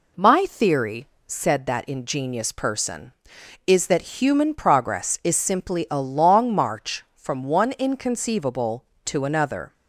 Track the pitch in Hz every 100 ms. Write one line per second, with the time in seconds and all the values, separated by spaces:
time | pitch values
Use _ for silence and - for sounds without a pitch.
0 | _ - 202 311 392 - 208 147 110 113
1 | - _ _ - 175 139 131 123 - 135
2 | 123 147 131 123 110 - 123 107 - 82
3 | 120 _ _ - - - - 185 - 175
4 | - - 262 285 302 302 180 139 117 95
5 | - - 131 - - 185 - 175 - 147
6 | 135 135 170 208 247 196 120 107 - -
7 | _ _ - 135 131 165 233 - 269 269
8 | 254 240 - 214 143 127 117 117 _ _
9 | - 147 139 156 143 95 69 _